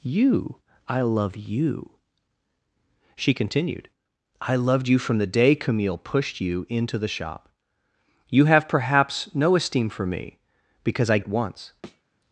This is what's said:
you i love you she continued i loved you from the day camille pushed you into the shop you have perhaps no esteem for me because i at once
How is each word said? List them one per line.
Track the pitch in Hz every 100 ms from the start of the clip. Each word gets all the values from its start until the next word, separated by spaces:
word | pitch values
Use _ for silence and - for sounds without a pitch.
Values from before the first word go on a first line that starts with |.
you | 127 170 262 151 - 131 _ _ -
i | 127
love | 120 110 101 104
you | 107 110 156 - - _ _ _ _ _ _ _ _ _ _ _ _
she | - -
continued | 123 104 143 165 - - _ _ _ _ _
i | -
loved | 127 123 131 127
you | 127
from | - 113
the | 101
day | 110 127
camille | 147 - 110 101 87
pushed | - 135 139 -
you | 90 87 -
into | 117 117 110
the | 104
shop | - 82 - _ _ _ _ _ _ _ _ _
you | 127
have | 151 156 156
perhaps | 151 123 139 139 - -
no | 143 160
esteem | 180 - 131 110
for | -
me | 92 90 - _ _ _ _ _
because | - - 110
i | 110
at | 101
once | 101 104 - - _ - _ _ _ _